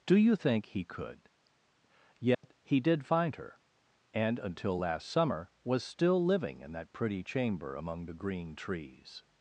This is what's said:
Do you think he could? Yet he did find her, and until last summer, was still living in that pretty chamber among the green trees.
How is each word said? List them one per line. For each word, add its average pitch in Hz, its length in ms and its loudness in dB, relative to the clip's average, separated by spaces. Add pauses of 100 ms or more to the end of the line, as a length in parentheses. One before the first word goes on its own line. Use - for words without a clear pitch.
Do 180 100 8
you 220 180 8
think 117 320 0
he 92 160 -6
could? - 460 -12 (880)
Yet 123 340 0 (100)
he 139 160 2
did 156 260 2
find 165 300 2
her, - 240 -16 (540)
and 110 260 0
until 92 400 -2
last 85 320 -4
summer, 117 420 0 (140)
was 123 180 0
still 175 400 2
living 139 380 0
in 71 100 -12
that 82 220 -10
pretty 101 280 -2
chamber 92 540 -4
among 82 320 -6
the 85 80 -10
green 85 420 -6
trees. 76 680 -10 (180)